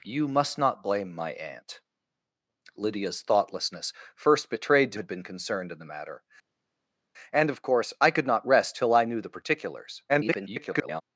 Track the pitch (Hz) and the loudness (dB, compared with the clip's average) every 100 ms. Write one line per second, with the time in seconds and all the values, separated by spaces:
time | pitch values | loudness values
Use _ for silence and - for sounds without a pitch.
0 | 95 139 147 139 139 - 135 - 101 101 | -6 -4 0 2 0 2 0 0 -2 -2
1 | 92 82 82 65 76 62 - - _ _ | -2 -6 -6 -6 -10 -12 -18 -20 _ _
2 | _ _ _ _ _ _ _ - 107 110 | _ _ _ _ _ _ _ -4 -4 -2
3 | 98 - - 104 - 90 - 87 - - | -4 -6 2 2 2 -4 -6 -6 -12 -12
4 | - _ 151 147 - 120 - 143 131 104 | -20 _ 4 4 2 -8 4 4 4 -2
5 | 92 92 92 92 - 101 90 80 80 76 | -8 -10 -10 -12 -6 -6 -6 -12 -12 -12
6 | 76 65 _ _ _ _ _ _ _ _ | -12 -14 _ _ _ _ _ _ _ _
7 | _ - - 143 151 127 - 123 107 - | _ -20 -2 0 0 -2 0 0 0 2
8 | 151 160 131 110 - 127 - - 120 117 | 4 4 0 0 6 4 4 -2 4 4
9 | 117 117 95 92 - 151 92 64 - - | 4 -4 -6 -12 -4 -2 -2 -10 -16 -20
10 | _ 147 117 107 98 113 - - - 78 | _ 0 2 -4 -6 -10 -4 -4 -4 -10
11 | _ | _